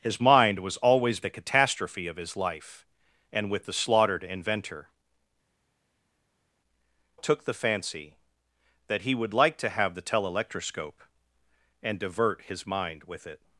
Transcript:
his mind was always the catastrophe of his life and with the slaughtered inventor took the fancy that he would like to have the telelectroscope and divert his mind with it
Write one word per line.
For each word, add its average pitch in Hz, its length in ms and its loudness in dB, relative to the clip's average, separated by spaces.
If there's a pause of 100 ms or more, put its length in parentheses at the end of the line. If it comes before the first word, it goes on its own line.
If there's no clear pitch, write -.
his 110 180 -4
mind 120 420 8
was 92 160 -6
always 123 440 4
the 98 80 -4
catastrophe 98 800 0
of 82 80 -10
his 85 180 -12
life 90 500 -8 (460)
and 104 200 -4
with 98 160 -4
the 98 60 -8
slaughtered 107 520 2
inventor 92 640 -8 (2250)
took - 300 -2
the 123 80 -4
fancy 95 640 -4 (720)
that 104 140 -2
he 131 120 0
would 113 180 -2
like 147 260 4
to 117 100 -2
have 98 260 -2
the 90 80 -10
telelectroscope 92 1000 -4 (800)
and 107 160 -4
divert 98 440 -2
his - 240 -10
mind 92 380 -6
with 87 220 -14
it 76 140 -16 (200)